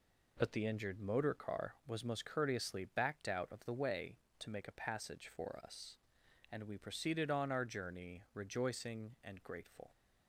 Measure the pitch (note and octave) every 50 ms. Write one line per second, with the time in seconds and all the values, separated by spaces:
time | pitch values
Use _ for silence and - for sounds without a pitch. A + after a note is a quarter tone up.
0 | _ _ _ _ _ _ _ - A#2 - - A2+ G#2+ A2 A2 G#2 G#2+ G2 F#2 G#2+
1 | G2+ G2 G#2+ B2+ D3 D3 - - - - - - - - - - _ A#2+ A2+ A2
2 | A#2+ A#2+ A2+ G#2+ - - - D#3 D3+ C#3 B2+ A#2 - - - F#2+ F#2 - _ A2+
3 | B2 C#3 D3+ _ - - F#2+ F2+ F2+ - - A2 - - A#2+ B2 C#3+ C3 G2+ F2
4 | E2 - - - _ _ _ _ - A#2 G#2+ G2+ - - - - - - A2 G#2+
5 | - - - - - - - - - - - - - - - - - - - _
6 | _ _ _ - - - - - - - - A2 G#2+ G#2 G#2 F#2+ - G#2 - -
7 | - D#3+ D#3+ D#3+ D#3 D3 D3 C#3+ C#3 C#3 C3+ B2+ B2 A#2 A2+ G#2 F#2 F2+ F2 F2+
8 | F2+ F2 F2+ E2+ - _ _ G#2+ G2+ F#2+ - A#2+ B2+ B2+ A#2 - - A#2 A2+ A2
9 | A2 G#2+ B2 _ - - G2 F#2 - - F2+ E2+ E2 - - - - - - _
10 | _ _ _ _ _